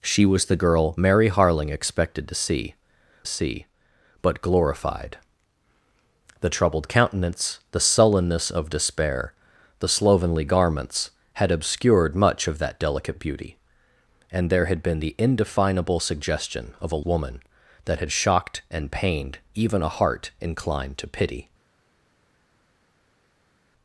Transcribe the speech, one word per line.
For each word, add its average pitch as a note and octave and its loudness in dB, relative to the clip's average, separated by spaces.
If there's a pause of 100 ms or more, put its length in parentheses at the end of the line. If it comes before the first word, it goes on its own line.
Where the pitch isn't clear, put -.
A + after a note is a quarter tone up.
She - 2
was F#2+ 4
the F#2+ 2
girl E2 2
Mary G2 4
Harling E2+ 4
expected - -4
to - -12
see - -4 (540)
see, D2 -4 (560)
but - 0
glorified. E2 0 (1200)
The E2+ 0
troubled D#2+ 0
countenance, F#2 0 (100)
the - -2
sullenness F#2 4
of D#2+ -4
despair, C#2+ -4 (460)
the F#2+ -4
slovenly F2 4
garments, D#2+ 0 (240)
had F#2 0
obscured E2+ 2
much F#2+ 2
of D#2 -4
that D2 -6
delicate D2 -4
beauty, - -8 (760)
and F2+ -2
there F2+ 4
had F2 -2
been E2 -2
the D#2 -4
indefinable G2 0
suggestion C#2+ -6
of E2 -6
a D2+ -4
woman D2 -2 (460)
that D#2+ -2
had D#2 -6
shocked - 0 (100)
and D#2 -6
pained D2+ -4 (160)
even G#2 0
a D2+ 0
heart - -2
inclined D2 -6
to - -12
pity. - -6 (2250)